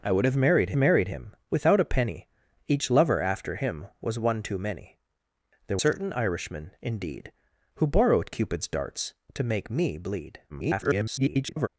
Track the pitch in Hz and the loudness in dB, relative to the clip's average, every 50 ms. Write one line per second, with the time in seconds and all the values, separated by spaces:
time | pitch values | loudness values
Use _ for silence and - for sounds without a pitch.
0 | - 107 95 92 110 135 131 135 131 147 180 139 92 90 104 139 135 160 180 127 | 0 2 2 2 2 2 2 2 4 4 4 4 2 2 0 2 4 4 4 4
1 | 90 98 98 67 110 107 - _ _ _ - 151 - 156 196 208 175 - - 131 | 2 0 -6 -10 -10 -14 -20 _ _ _ -4 2 4 4 4 4 4 2 2 2
2 | 120 110 82 - - _ _ _ _ _ _ _ _ - 143 143 - - 123 131 | 2 0 -4 -10 -14 _ _ _ _ _ _ _ _ -2 -2 0 2 2 4 4
3 | 170 160 107 76 82 95 95 - - - 85 - 135 123 87 73 82 - _ _ | 4 4 2 0 2 -2 -2 -4 -6 -8 -6 -4 -4 -4 -4 -6 -12 -14 _ _
4 | - 117 110 117 110 117 113 110 107 - 104 90 95 104 92 71 - - _ _ | -6 -4 -4 0 0 0 0 0 -4 -6 -6 -4 -4 -6 -8 -8 -12 -20 _ _
5 | _ _ _ _ _ _ _ _ _ _ _ _ _ - 101 92 - 151 - 76 | _ _ _ _ _ _ _ _ _ _ _ _ _ -4 -2 2 2 0 0 0
6 | 190 196 - 127 117 98 87 82 - - 85 78 76 90 - _ - 117 113 101 | -6 -6 -4 -2 -2 -2 -2 -4 -6 -8 -10 -10 -12 -12 -16 _ -6 -6 -4 -4
7 | 101 80 67 50 - - _ _ _ _ _ _ _ _ _ - 156 147 - 190 | -6 -6 -8 -10 -14 -18 _ _ _ _ _ _ _ _ _ -2 -2 4 6 6
8 | 247 226 131 90 - - - - 110 - 85 80 - - - 76 69 - _ - | 6 6 4 2 2 -2 -4 -4 -2 -2 -2 -6 -4 -4 -4 -4 -4 -6 _ -10
9 | - - _ _ _ - - - 123 120 113 101 - - 107 143 180 135 78 80 | -10 -10 _ _ _ -16 -6 -4 -2 -2 -2 -2 -4 -4 -2 -2 0 -2 -2 -4
10 | 87 90 101 90 73 69 - - _ _ 76 69 76 143 190 196 - 143 139 104 | -6 -4 -4 -4 -6 -10 -18 -20 _ _ -10 -6 -2 -2 -2 0 0 0 0 0
11 | 110 113 - - 135 - - 139 131 127 - 156 139 - _ | 0 -2 0 0 2 4 4 4 4 0 -4 -2 -4 -2 _